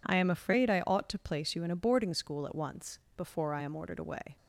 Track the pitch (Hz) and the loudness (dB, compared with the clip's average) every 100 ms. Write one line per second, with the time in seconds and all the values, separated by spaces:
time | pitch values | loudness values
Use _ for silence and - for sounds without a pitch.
0 | - 185 185 170 - 233 247 185 - 196 | 2 4 4 2 2 4 4 2 2 0
1 | - 202 - 151 151 175 170 175 226 254 | 0 -8 -2 -4 -2 -2 -2 0 4 4
2 | 202 165 - 147 143 151 143 151 - - | 2 -2 -4 -4 -4 -4 -6 -6 -12 -14
3 | _ - 175 - 151 147 143 156 170 175 | _ -10 -6 -2 0 -2 -4 -6 -6 -6
4 | - - - 135 | -6 -6 -8 -16